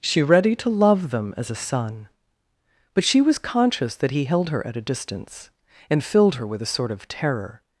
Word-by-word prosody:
She 165 -3 +2
ready 180 +9 +5
to 240 - -3
love 205 - +3
them 105 -5 -4
as 120 +1 -7
a 115 - -6
son; 110 -2 -6 0.8
but 190 - +2
she 270 +8 +5
was 305 0 +3
conscious 240 - 0
that 140 - -2
he 145 0 -1
held 175 +3 0
her 145 - -4
at 120 -1 -9
a 120 - -6
distance, 130 +2 -9 0.4
and 150 -1 +1
filled 205 -2 +4
her 115 -3 -8
with 110 +1 -8
a - - -7
sort 120 +2 -2
of 100 -3 -10
terror. 130 - -5
140 Hz, 210 wpm, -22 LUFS, 115-190 Hz, 0.8 s, ready